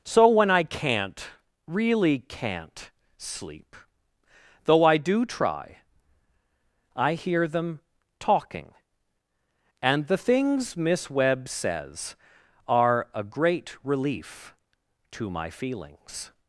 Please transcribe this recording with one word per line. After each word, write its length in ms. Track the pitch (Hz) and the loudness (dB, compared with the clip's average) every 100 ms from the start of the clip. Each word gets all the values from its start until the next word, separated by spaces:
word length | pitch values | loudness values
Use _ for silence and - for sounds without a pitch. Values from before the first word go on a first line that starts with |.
So 240 | - - 226 | 2 6 8
when 220 | 220 202 | 6 4
I 140 | 185 | 2
can't, 600 | 160 - 147 110 98 - - - _ _ - | 0 -4 -2 0 -2 -8 -18 -18 _ _ -8
really 520 | 180 226 226 170 139 | -2 0 2 2 0
can't, 720 | - - 113 87 80 - - _ _ _ | -6 -8 -6 -6 -10 -18 -20 _ _ _
sleep, 580 | - - 78 76 _ - _ _ _ _ _ _ _ _ | -14 -12 -12 -14 _ -20 _ _ _ _ _ _ _ _
though 180 | - 160 | 4 6
I 140 | 165 156 | 8 4
do 280 | 147 214 | 2 0
try, 520 | 240 - 110 73 - - _ _ _ _ _ _ _ _ _ _ _ | -2 -2 -2 -2 -12 -20 _ _ _ _ _ _ _ _ _ _ _
I 180 | 120 135 | -2 0
hear 340 | 165 180 170 165 | 0 -2 0 0
them 340 | 165 170 156 _ _ _ _ | -2 -4 -8 _ _ _ _
talking, 540 | - 185 - 85 71 _ _ _ _ _ _ _ _ _ _ _ | 0 0 0 -14 -14 _ _ _ _ _ _ _ _ _ _ _
and 260 | 131 147 143 | 0 0 0
the 100 | 190 | -2
things 580 | - 254 277 277 240 | 2 2 2 -2 -4
Miss 340 | 175 160 175 - | -4 -2 -2 -2
Webb 380 | 135 131 131 127 | 2 2 2 -4
says 680 | - 104 82 69 76 - - _ _ _ _ - | -6 -4 -4 -8 -12 -14 -16 _ _ _ _ 0
are 400 | 120 120 120 - | 2 4 2 -2
a 100 | 107 | -10
great 520 | 104 131 165 170 - - | -8 -2 0 0 -8 -12
relief 680 | 131 139 139 123 - - - _ _ _ _ _ _ | -4 -2 -2 -6 -10 -18 -20 _ _ _ _ _ _
to 180 | - 104 | -10 -8
my 200 | 85 80 | -6 -8
feelings. 840 | - 131 117 73 73 - - - _ | -8 -8 -8 -12 -20 -18 -16 -16 _